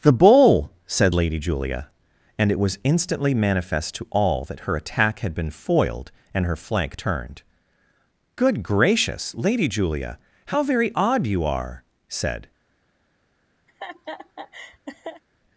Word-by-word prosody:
"The 150 -2 +7
bull!" 230 - +8 0.2
said 95 -3 +3
Lady 85 -2 0
Julia. 70 -4 -5 0.5
And 105 -1 +2
it 100 - 0
was 100 0 -1
instantly 155 -3 +1
manifest 95 -8 -1
to - - -9
all - - 0
that - - -12
her - - -3
attack 110 0 0
had 95 -8 -5
been 80 -2 -5
foiled 75 - -1 0.2
and 95 -2 -1
her 85 -2 -2
flank 80 - -4
turned. 65 +3 -6 0.9
"Good 260 +1 +1
gracious! 195 - +1
Lady 195 -4 0
Julia, 75 - -4 0.3
how 290 - 0
very 235 -7 +1
odd 230 - +1
you 95 -6 -1
are!" 65 -3 -5 0.2
said - - -5
100 Hz, 125 wpm, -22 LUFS, -, 0.9 s, bull